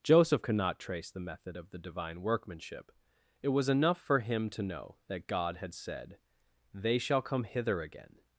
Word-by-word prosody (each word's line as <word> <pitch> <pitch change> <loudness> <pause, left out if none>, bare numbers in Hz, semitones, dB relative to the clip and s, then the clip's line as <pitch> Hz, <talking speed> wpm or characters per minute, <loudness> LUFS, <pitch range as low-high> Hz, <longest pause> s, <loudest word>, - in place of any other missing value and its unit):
Joseph 160 -1 +8
could 110 - 0
not 95 -3 +1
trace 85 -3 -7
the 95 - -10
method 90 0 -9
of 90 +3 -13
the 90 - -10
Divine 85 -1 -8
workmanship: 105 -6 -4 0.5
it 140 - 0
was 140 0 +3
enough 155 +6 +5
for 140 -5 +3
him 110 -2 -1
to 105 0 -4
know 90 -7 -7
that - - -7
God 85 0 -1
had 90 -1 -9
said," - - -9 0.5
They 115 +5 +2
shall 135 +2 +2
come 130 -1 -1
hither 115 -5 -1
again." 75 - -14
105 Hz, 185 wpm, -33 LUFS, 90-130 Hz, 0.5 s, Joseph